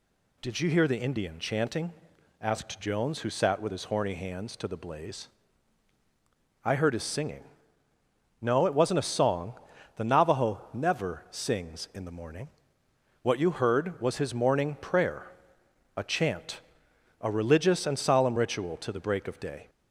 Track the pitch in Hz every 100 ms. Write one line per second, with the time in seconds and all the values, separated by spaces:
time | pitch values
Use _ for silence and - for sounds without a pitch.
0 | _ _ _ _ 123 110 151 165 156 117
1 | 127 120 90 80 - 107 113 160 170 -
2 | - _ _ _ 107 110 - 104 101 104
3 | 131 156 110 - 101 101 104 92 - 107
4 | 104 85 92 90 110 - 101 87 87 76
5 | 87 117 - _ _ _ _ _ _ _
6 | _ _ _ _ _ _ - 135 156 113
7 | - - 147 69 - _ _ _ _ _
8 | _ _ _ _ 117 123 180 139 165 175
9 | - - 131 87 92 - - - - -
10 | 110 139 170 135 117 98 - 113 160 135
11 | 95 80 - - - 104 85 82 - 98
12 | 87 87 82 85 143 _ _ _ _ _
13 | _ _ 120 127 175 156 123 123 175 165
14 | 123 - 139 120 123 139 147 147 - 180
15 | 127 73 - - _ _ _ _ _ -
16 | - - 160 87 - - _ _ _ _
17 | _ _ 110 107 110 156 170 175 151 139
18 | - 131 127 117 117 - 87 80 - 95
19 | 107 98 95 - 87 71 - _ _